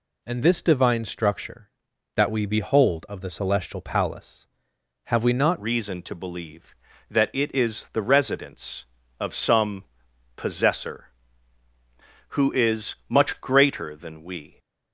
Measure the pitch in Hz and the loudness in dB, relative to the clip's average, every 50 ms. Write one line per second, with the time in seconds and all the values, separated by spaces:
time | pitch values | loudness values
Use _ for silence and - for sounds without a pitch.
0 | _ _ _ _ _ 110 123 123 117 160 180 - - - 151 127 131 123 120 117 | _ _ _ _ _ -8 -6 2 2 2 2 4 2 2 4 4 4 2 2 0
1 | 110 - - - 113 104 101 - - - - - - _ _ _ _ _ _ _ | -2 -8 -4 0 2 0 2 0 -10 -14 -16 -18 -20 _ _ _ _ _ _ _
2 | _ _ _ - 104 85 110 110 104 98 107 107 98 - - 143 135 101 85 80 | _ _ _ 0 0 2 2 -2 -2 0 -2 -2 0 4 4 4 4 4 2 -2
3 | - - 104 92 95 92 - - 101 95 98 98 - - - 95 - - - 104 | -8 -10 -10 -8 -8 -10 -6 -4 0 0 0 0 -2 -4 -10 -10 -10 -2 0 0
4 | 92 82 - - - - - - _ _ _ _ _ _ _ _ _ _ _ _ | 0 0 -4 -10 -16 -20 -20 -20 _ _ _ _ _ _ _ _ _ _ _ _
5 | _ - 120 117 113 120 120 127 139 160 175 - 101 113 120 120 101 104 92 90 | _ 0 0 2 4 2 2 4 2 2 2 0 -2 -2 -2 -2 -2 -4 -8 -8
6 | 85 - 101 85 95 92 87 87 85 78 76 85 _ - _ _ _ _ - - | -8 -10 -8 -8 -6 -6 -6 -8 -10 -10 -14 -20 _ -20 _ _ _ _ -20 -20
7 | _ _ 104 110 107 - - 131 143 143 - 135 123 113 107 - - - - 113 | _ _ 2 2 2 2 2 -4 -4 -2 0 0 0 0 -2 -6 -12 -6 -6 -4
8 | 98 110 135 143 135 - 95 80 85 71 58 - - - - - - _ _ _ | 2 4 4 4 4 0 -4 -6 -6 -14 -14 -14 -14 -12 -12 -14 -16 _ _ _
9 | _ _ _ _ 107 95 - - - - 120 110 107 104 101 95 92 _ _ _ | _ _ _ _ -6 -4 -4 -4 2 4 4 4 4 0 -4 -10 -12 _ _ _
10 | _ _ _ _ _ _ _ - - 104 90 90 110 107 95 - - 82 71 - | _ _ _ _ _ _ _ -6 -6 -6 -2 2 2 2 2 2 -8 -10 -10 -12
11 | - _ _ _ _ _ _ _ _ _ _ _ _ _ _ _ _ _ _ _ | -18 _ _ _ _ _ _ _ _ _ _ _ _ _ _ _ _ _ _ _
12 | _ _ _ _ _ _ - 143 139 135 - 131 120 113 110 110 104 - - _ | _ _ _ _ _ _ -2 0 0 2 2 2 2 2 0 -2 -6 -10 -10 _
13 | _ _ 117 135 143 - - - - - 131 139 143 139 - - 85 76 76 76 | _ _ 2 2 2 2 -2 -10 -4 2 4 4 4 4 0 -6 -10 -10 -10 -12
14 | 85 82 80 78 78 90 92 82 73 - _ _ _ _ _ _ _ _ | -12 -12 -12 -12 -10 -10 -10 -10 -10 -14 _ _ _ _ _ _ _ _